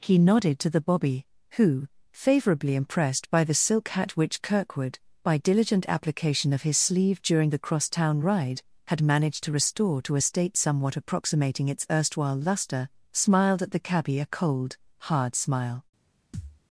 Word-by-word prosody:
He 195 -2 +4
nodded 175 - +5
to 170 - 0
the 165 0 +1
bobby, 145 -5 -1 0.2
who, 145 - +2 0.2
favorably 195 - +1
impressed 135 0 -1
by 165 -1 +4
the 155 -1 -1
silk 220 +9 +3
hat 190 0 -4
which 160 -1 -1
Kirkwood, 170 -10 -3 0.3
by 165 -5 +2
diligent 190 +4 +2
application 155 -3 -1
of 135 - -3
his 150 -2 +2
sleeve 190 0 +3
during 155 -3 +2
the 145 - -2
cross 155 0 -1
town 155 -3 0
ride, 145 -7 -1 0.2
had 165 -3 -1
managed 150 0 +1
to 155 - -4
restore 150 - +1
to 145 - -2
a 140 - +1
state 180 +6 0
somewhat 140 -2 0
approximating 145 -4 -2
its 140 - -4
erstwhile 150 -2 0
luster, 140 -5 -3 0.2
smiled 190 -1 +4
at 180 - -4
the 175 - -3
cabby 160 -6 -2
a 145 - -4
cold, 135 -6 -3 0.2
hard 130 -7 -2
smile. 125 -2 -2
155 Hz, 160 wpm, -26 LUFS, 140-180 Hz, 0.3 s, nodded